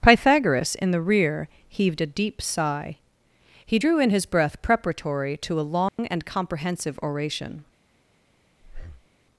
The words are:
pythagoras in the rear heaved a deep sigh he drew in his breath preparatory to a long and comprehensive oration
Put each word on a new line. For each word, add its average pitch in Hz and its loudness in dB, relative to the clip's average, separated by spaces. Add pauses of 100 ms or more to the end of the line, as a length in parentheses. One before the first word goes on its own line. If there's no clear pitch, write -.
pythagoras 233 4
in 190 -2
the 175 2
rear 165 0 (220)
heaved 180 0
a 160 0
deep 202 -4
sigh 147 -4 (680)
he 226 2
drew 311 4
in 254 4
his 196 2
breath 156 0
preparatory 151 -2
to 160 -4
a 151 -4
long 185 -2
and 170 -4
comprehensive 170 -6
oration 147 -6 (1700)